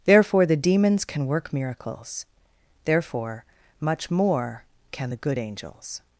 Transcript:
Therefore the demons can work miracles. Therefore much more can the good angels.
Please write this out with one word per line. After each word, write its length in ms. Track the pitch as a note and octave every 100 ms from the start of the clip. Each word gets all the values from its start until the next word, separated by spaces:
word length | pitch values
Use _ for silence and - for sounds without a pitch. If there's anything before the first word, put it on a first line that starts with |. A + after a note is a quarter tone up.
Therefore 400 | - G#3 G3+ F#3+
the 100 | F3
demons 500 | D#3 E3+ F#3+ G3+ G3+
can 220 | - D3 C3+
work 260 | D#3 -
miracles. 720 | C#3+ C3 B2 A2 B2+ A2+ - - _ _ _ _ _
Therefore 600 | - D#3+ D#3+ B2 A2+ A2+ _ _ _ _
much 300 | D3+ D#3+ -
more 540 | F3 G3+ C#3+ A#2+ A#2 _ _ _
can 200 | - B2+
the 60 | B2
good 240 | D3+ C3
angels. 640 | A2 G2+ D2+ - - - _